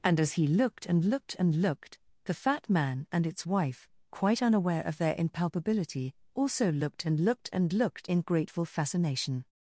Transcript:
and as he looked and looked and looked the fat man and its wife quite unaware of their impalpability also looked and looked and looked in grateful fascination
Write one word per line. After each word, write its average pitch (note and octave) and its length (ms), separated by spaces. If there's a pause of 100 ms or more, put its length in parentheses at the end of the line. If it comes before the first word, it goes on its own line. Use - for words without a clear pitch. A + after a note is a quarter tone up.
and E3+ 160
as D#3 140
he D#3+ 140
looked G#3+ 380
and F3 200
looked B3+ 320
and E3+ 240
looked - 380 (260)
the F3+ 80
fat C#4 360
man C#3 420
and E3+ 160
its - 200
wife E3+ 420 (240)
quite G#3 300
unaware F#3 440
of D#3 120
their D#3+ 180
impalpability E3+ 1000 (220)
also C4 360
looked D3 340
and D#3 140
looked G#3 320
and F3+ 220
looked G#3+ 340
in F3 180
grateful E3+ 420
fascination C#3+ 800 (240)